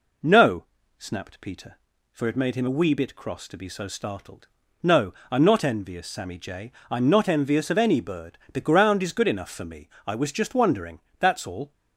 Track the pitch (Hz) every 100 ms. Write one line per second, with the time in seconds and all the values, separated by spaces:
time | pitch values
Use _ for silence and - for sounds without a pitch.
0 | _ _ 151 214 156 87 _ _ _ _
1 | - 98 - - 107 90 - - _ _
2 | _ - 117 123 131 120 127 135 175 139
3 | 127 - - 87 - - 92 - 101 -
4 | 107 98 - 92 _ _ _ _ 175 160
5 | 98 - - 127 165 220 147 110 95 87
6 | - - 92 90 - 90 113 _ _ 120
7 | 127 208 208 156 139 147 156 180 233 139
8 | 101 90 82 _ - 131 139 165 214 202
9 | 185 - 208 101 85 - 87 78 - -
10 | - 110 143 - 214 254 226 104 82 82
11 | _ _ 185 - - 90 143 _ _